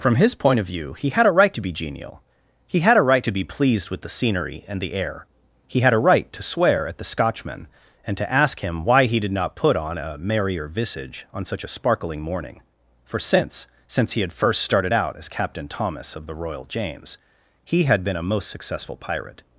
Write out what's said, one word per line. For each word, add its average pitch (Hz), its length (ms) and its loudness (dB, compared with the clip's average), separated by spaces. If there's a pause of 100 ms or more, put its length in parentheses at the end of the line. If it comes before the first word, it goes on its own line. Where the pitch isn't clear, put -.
From 120 140 2
his 202 180 4
point 135 260 4
of 101 60 -2
view 82 300 -8
he 139 160 -4
had 233 160 4
a 196 40 6
right 190 220 4
to 120 80 -6
be 92 100 -4
genial; 73 520 -8 (420)
he - 140 0
had 214 180 6
a 185 60 6
right 131 200 4
to 98 160 -2
be 92 60 -2
pleased 120 460 2
with 92 100 -6
the - 160 -2
scenery 87 500 0
and 101 140 -4
the 90 140 -4
air; 76 320 -4 (420)
he 120 140 0
had 127 100 6
a 113 160 4
right 156 240 4
to - 100 -8
swear 104 460 2
at - 80 -8
the - 80 -8
Scotchman, 92 640 -2 (380)
and 101 100 -2
to - 160 -4
ask 139 280 0
him 85 260 -4
why 131 180 6
he 117 160 2
did 98 140 -2
not 90 240 -2
put 143 180 2
on 80 220 -4
a 76 180 -8
merrier 95 540 -2
visage 80 640 -6
on 95 100 -6
such - 220 -6
a - 80 -4
sparkling 85 480 -2
morning, 78 400 -8 (420)
for - 160 -6
since - 480 0 (200)
since - 260 0
he 117 80 0
had 90 120 -2
first - 280 2
started 95 320 2
out 95 240 0
as - 140 -6
Captain 82 400 -6
Thomas 82 480 -6
of 78 100 -12
the 78 80 -10
Royal 78 300 -8
James 92 520 -6 (460)
he 170 220 0
had 107 180 4
been 92 140 -2
a 90 160 0
most 104 160 0
successful - 480 -4
pirate. 67 480 -8 (140)